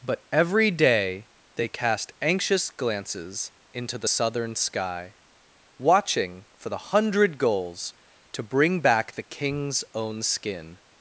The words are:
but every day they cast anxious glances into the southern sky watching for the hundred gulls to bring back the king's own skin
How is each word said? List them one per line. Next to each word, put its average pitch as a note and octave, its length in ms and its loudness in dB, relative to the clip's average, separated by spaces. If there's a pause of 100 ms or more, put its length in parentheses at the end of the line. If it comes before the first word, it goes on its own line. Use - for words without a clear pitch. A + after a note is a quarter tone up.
but A#2+ 280 -4
every F#3 400 4
day A2+ 560 2 (280)
they A#2 120 -2
cast A2 440 -2 (100)
anxious F#3 500 0
glances G2 800 -6 (220)
into B2 240 -8
the A2 120 -2
southern A2+ 500 0
sky F2+ 600 -4 (640)
watching B2 680 2 (100)
for - 140 -10
the G2 80 -4
hundred G3+ 640 2
gulls F#2+ 540 0 (400)
to B2 100 -6
bring D3+ 380 2
back A#2 320 2
the A#2 100 -8
king's C#3+ 600 -4 (120)
own A2 280 -4
skin F2+ 560 -6 (220)